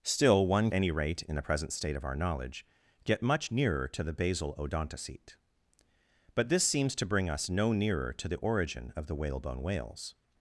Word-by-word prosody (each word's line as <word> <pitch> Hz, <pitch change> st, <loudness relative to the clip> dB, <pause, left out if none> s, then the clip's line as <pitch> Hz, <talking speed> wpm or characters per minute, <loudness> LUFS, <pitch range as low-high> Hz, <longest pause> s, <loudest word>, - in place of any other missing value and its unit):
Still 95 Hz, -1 st, +6 dB
one 105 Hz, +4 st, +4 dB
any 95 Hz, -1 st, +3 dB
rate 80 Hz, +1 st, -1 dB
in 75 Hz, -1 st, -7 dB
the 70 Hz, -, -2 dB
present 70 Hz, -, -2 dB
state 75 Hz, -1 st, -2 dB
of 70 Hz, -, -8 dB
our 65 Hz, 0 st, -4 dB
knowledge, 70 Hz, -6 st, -4 dB, 0.4 s
get -, -, +1 dB
much 150 Hz, +4 st, +2 dB
nearer 115 Hz, -, +1 dB
to -, -, -5 dB
the 80 Hz, -, -5 dB
basal 85 Hz, -3 st, -1 dB
Odontocete. 75 Hz, +2 st, -7 dB, 1.0 s
But 120 Hz, -1 st, +2 dB
this 180 Hz, +2 st, +5 dB
seems 135 Hz, -5 st, +3 dB
to -, -, 0 dB
bring 95 Hz, -4 st, +1 dB
us 80 Hz, +2 st, -2 dB
no 105 Hz, +5 st, +2 dB
nearer 100 Hz, -, 0 dB
to -, -, -7 dB
the -, -, -2 dB
origin 80 Hz, -, -2 dB
of 75 Hz, -, -7 dB
the 80 Hz, -, -5 dB
whalebone 65 Hz, -3 st, -5 dB
whales. -, -, -5 dB
85 Hz, 190 wpm, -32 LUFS, 75-105 Hz, 1.0 s, Still